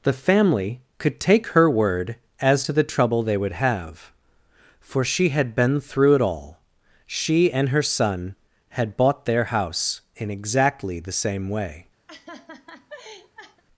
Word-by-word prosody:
The 140 - +2
family 130 - +2 0.2
could 150 - -2
take 215 +4 +4
her 165 -1 +5
word 105 -4 -1 0.2
as 135 0 +3
to 150 - -3
the 155 +1 +3
trouble 120 -5 0
they 110 -2 -1
would 100 -2 -4
have, 90 -8 -4 0.7
for 135 - -3
she 170 +8 +1
had 135 -6 -2
been 130 +4 +2
through 140 0 +3
it 140 - +3
all, 80 - -5 0.4
she 170 +2 +1
and 135 +1 0
her 150 +3 +2
son 100 -10 -1 0.3
had 115 -5 -4
bought 135 +3 +2
their 120 0 +1
house 100 -7 -2
in 105 -2 -8
exactly 105 -3 -1
the 95 +3 -11
same 100 0 -2
way. 95 -5 -7
120 Hz, 145 wpm, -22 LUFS, 100-140 Hz, 0.7 s, her